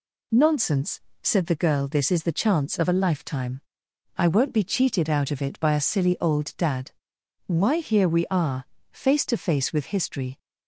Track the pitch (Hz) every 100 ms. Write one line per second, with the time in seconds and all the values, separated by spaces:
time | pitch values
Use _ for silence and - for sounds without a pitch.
0 | _ _ _ 226 311 294 - 139 147 -
1 | - - - 196 165 160 165 143 139 147
2 | 139 175 175 - 226 170 143 - 170 185
3 | 190 151 - 135 127 131 _ _ _ _
4 | _ - 175 185 269 220 190 - 254 -
5 | 156 147 139 143 139 - 156 151 - 202
6 | 180 180 165 151 151 - 160 131 131 _
7 | _ _ _ _ - 165 202 330 - 214
8 | 180 170 170 185 160 131 - - _ -
9 | - - - 208 - 143 - 151 - 196
10 | - 143 127 135 _ _